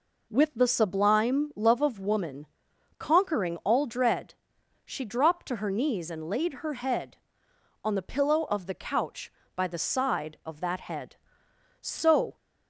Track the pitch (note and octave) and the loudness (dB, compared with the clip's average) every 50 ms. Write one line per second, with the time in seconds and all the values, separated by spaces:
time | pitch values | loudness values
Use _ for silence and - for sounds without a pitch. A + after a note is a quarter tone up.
0 | _ _ _ _ _ _ A3 A#3 D4+ - _ A3+ B3 A#3+ - - A3 F#3 F3+ G3 | _ _ _ _ _ _ 2 2 2 2 _ 0 0 2 4 0 0 0 2 2
1 | G3+ G#3 G#3+ G#3+ A3 A#3+ C4 C#4+ D4+ D4 - - G#3+ A3+ B3 A#3 C#4+ D4 A3+ G3 | 4 4 4 4 2 2 0 0 -2 -2 -4 2 4 4 4 4 2 -2 -2 -4
2 | F#3+ G3 G#3+ G#3+ F#3 D3+ C3 C#3+ D3 _ _ _ _ _ _ _ _ _ _ _ | -2 -2 0 0 -2 -4 -8 -10 -14 _ _ _ _ _ _ _ _ _ _ _
3 | - - D4+ F4+ G4+ - E4 A#3 F#3+ E3+ E3+ - _ F#3+ A3+ C4+ D4 A#3+ - B3 | 0 4 4 4 4 4 0 0 0 0 -4 -4 _ 2 2 2 0 -2 -2 0
4 | B3+ A#3 F#3 D3 - - - _ _ _ _ _ _ _ _ _ _ - - - | 2 2 2 0 -4 -12 -20 _ _ _ _ _ _ _ _ _ _ -14 -8 -8
5 | B3+ G3+ - A#3+ C#4 E4 F4+ - _ - B3 F#3+ G#3 G3+ F#3+ G#3 C#4 D#4 A#3 F3+ | -8 -6 -2 2 2 2 2 0 _ -8 -6 -4 -2 -2 0 0 0 0 0 -2
6 | E3 D#3 E3+ D#3+ D#3 D#3+ G3 C4+ D#4+ F4 C#4+ B3 - D#4 C#4+ A3 B3 C4 B3 F3+ | -4 -6 -8 -8 -6 -4 -2 -2 -2 -4 -4 -4 -6 -6 -6 -4 -2 -2 -2 -2
7 | C3+ B3 - _ _ _ _ _ _ _ _ _ _ _ _ _ - G#3+ G#3 F#3+ | -4 -8 -16 _ _ _ _ _ _ _ _ _ _ _ _ _ -4 -2 -2 -2
8 | F3+ - - C4+ C#4+ C#4+ D4+ D#4+ D#4+ - G#3 G3+ F3+ E3 F3 _ - - C#4+ B3+ | -4 -4 -2 0 2 2 2 0 2 0 -2 -4 -2 -6 -8 _ -6 -2 -2 -2
9 | F3 - _ - - - _ _ _ _ _ - F#3 F3 F3 D#3+ - - - C4+ | -2 -2 _ -14 -16 -16 _ _ _ _ _ -4 -4 -2 -2 -6 -6 -4 -2 -2
10 | C4 C4 G3 D#3+ D3+ D#3 D#3 _ _ E3 D3+ D3+ F3 F3 F3+ F#3 - - E3+ D3 | 0 0 0 -2 -4 -8 -12 _ _ -12 -8 -4 -4 -4 -4 -6 -6 -6 -6 -6
11 | B2+ - - _ _ _ _ _ _ _ _ _ _ _ _ _ - - - - | -8 -10 -16 _ _ _ _ _ _ _ _ _ _ _ _ _ -12 -12 -8 2
12 | - D#4+ D#4+ A#3+ E3+ D#3 - _ _ _ _ _ _ | 4 4 6 6 2 -2 -6 _ _ _ _ _ _